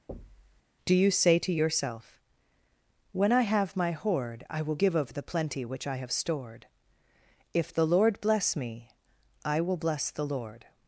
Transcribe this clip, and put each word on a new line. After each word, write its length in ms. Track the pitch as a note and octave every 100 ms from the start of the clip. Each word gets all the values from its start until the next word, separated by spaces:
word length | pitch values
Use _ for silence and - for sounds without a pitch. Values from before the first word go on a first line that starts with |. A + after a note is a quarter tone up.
| - A#2 - - _ _ _ _ -
Do 80 | F#3
you 140 | G3
say 280 | - F3 E3+
to 120 | -
yourself, 680 | D#3+ D#3 - C3 A#2 - _ _ _ _ _ _ _ _ _ _
"When 200 | F3+ G3+
I 100 | B3
have 340 | G#3+ G#3+ F#3+ F#3+
my 160 | F3
hoard, 520 | D#3 G#3+ D#3+ A#2+ A2+ -
I 120 | D#3
will 140 | D3+
give 200 | D3+ G3
of 180 | E3 C3+
the 100 | -
plenty 400 | - E3+ D#3 C#3
which 220 | A#2+ C3 C#3+
I 100 | C3
have 140 | C3
stored, 560 | - - D3+ A#2+ A#2 - _ _ _ _ _ _ _ _
If 200 | C3 C3
the 120 | -
Lord 360 | D#3+ F3 A3 G#3
bless 340 | G#3+ G#3+ -
me, 340 | - A#2+ A2+ A2+ _ _ _ _ _
I 160 | D3+ D3+
will 160 | F3 F3+
bless 320 | D#3+ D3+ -
the 160 | -
Lord"? 420 | D3 C#3 A2+ A2+ - _